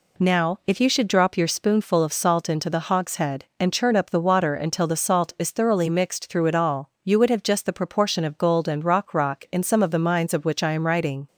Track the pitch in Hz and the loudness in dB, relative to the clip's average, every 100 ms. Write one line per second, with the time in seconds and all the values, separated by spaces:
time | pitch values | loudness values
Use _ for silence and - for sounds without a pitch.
0 | _ _ 180 180 165 185 - 196 254 - | _ _ 0 2 0 -2 -4 0 2 2
1 | 208 196 185 - 165 - 208 214 - 170 | 2 2 2 2 -2 0 0 0 2 0
2 | 156 - 180 170 170 156 160 165 - 185 | 0 0 0 0 0 -4 -2 -4 -2 -2
3 | 175 - 147 139 - _ 180 - 247 214 | -2 -4 -4 -4 -12 _ -2 0 2 2
4 | - 175 175 185 160 143 160 - 165 160 | 0 0 2 2 2 -2 -4 -2 -2 -2
5 | - 180 170 - 170 - 226 202 165 170 | 0 0 0 -4 -6 -2 0 2 2 0
6 | 185 - - 175 165 165 165 139 - _ | -2 -6 -4 0 0 2 0 -2 -8 _
7 | 190 208 240 226 - 202 - - 180 - | 0 2 4 2 0 -2 -2 -6 -4 0
8 | 208 - 160 151 170 165 165 147 165 185 | 0 0 -4 0 0 0 0 -4 0 0
9 | - 160 143 139 - 180 185 220 185 165 | 0 -2 -2 -6 -6 -6 0 0 2 0
10 | 170 175 170 165 160 151 160 160 160 170 | 0 0 0 -2 -2 -2 -2 -2 -2 -2
11 | 160 135 139 | -2 -6 -10